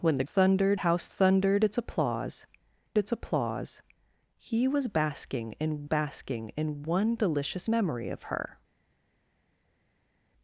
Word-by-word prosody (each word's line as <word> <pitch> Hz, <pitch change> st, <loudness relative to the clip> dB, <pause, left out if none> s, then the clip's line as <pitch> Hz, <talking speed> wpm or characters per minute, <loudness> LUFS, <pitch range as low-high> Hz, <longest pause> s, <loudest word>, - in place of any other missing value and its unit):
When 160 Hz, -3 st, +3 dB
the 130 Hz, -, +1 dB
thundered 195 Hz, +5 st, +4 dB
house 175 Hz, -2 st, +2 dB
thundered 195 Hz, +1 st, +4 dB
its 215 Hz, +1 st, +2 dB
applause 240 Hz, -, -2 dB, 0.5 s
its 210 Hz, +2 st, +2 dB
applause -, -, -3 dB, 0.5 s
he 235 Hz, +1 st, -1 dB
was 275 Hz, -1 st, +1 dB
basking 140 Hz, -, -2 dB
in 155 Hz, -2 st, -2 dB
basking 140 Hz, -6 st, -3 dB
in 150 Hz, -1 st, -3 dB
one 190 Hz, +9 st, +1 dB
delicious 180 Hz, -2 st, -1 dB
memory 190 Hz, -, 0 dB
of -, -, -7 dB
her. -, -, -5 dB
180 Hz, 115 wpm, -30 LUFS, 150-205 Hz, 0.5 s, thundered